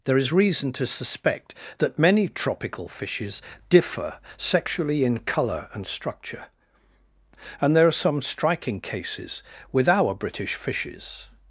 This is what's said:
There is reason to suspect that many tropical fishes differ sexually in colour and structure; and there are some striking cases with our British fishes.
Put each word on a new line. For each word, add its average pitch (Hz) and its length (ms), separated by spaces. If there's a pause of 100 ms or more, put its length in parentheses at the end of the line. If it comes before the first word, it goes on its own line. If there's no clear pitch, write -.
There 131 120
is 135 160
reason 175 400
to 127 140
suspect - 640 (240)
that 143 220
many 190 280
tropical - 600
fishes - 540 (280)
differ 92 480 (180)
sexually 151 680
in 120 160
colour 95 540
and 98 120
structure; - 640 (1120)
and 143 160
there 160 100
are 165 60
some 151 320
striking 156 580
cases - 600 (280)
with 131 160
our 170 280
British - 400
fishes. - 720 (240)